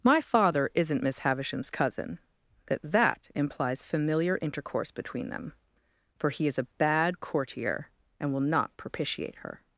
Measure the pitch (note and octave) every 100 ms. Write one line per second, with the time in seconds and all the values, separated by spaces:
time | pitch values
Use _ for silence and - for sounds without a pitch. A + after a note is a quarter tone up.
0 | A#3+ D#4 - A3+ G3 D3+ C#3 - D#3+ D3
1 | C3+ - C#3 C3 C3 B2 C3 - C3+ -
2 | - F3 _ _ _ _ - - D3 G3+
3 | G3 - _ - C#3+ - C3 C3 - D#3
4 | D3+ D#3 E3+ F#3 D3+ C#3+ - A#2 - -
5 | - B2 - - - - _ _ _ _
6 | _ _ D3+ - D3+ C3+ B2 _ D3+ D#3
7 | E3+ F3+ - D#3 C3+ - A2+ D2 D3+ _
8 | _ _ D3 C3+ C#3 D#3 - - - -
9 | - - - - - - _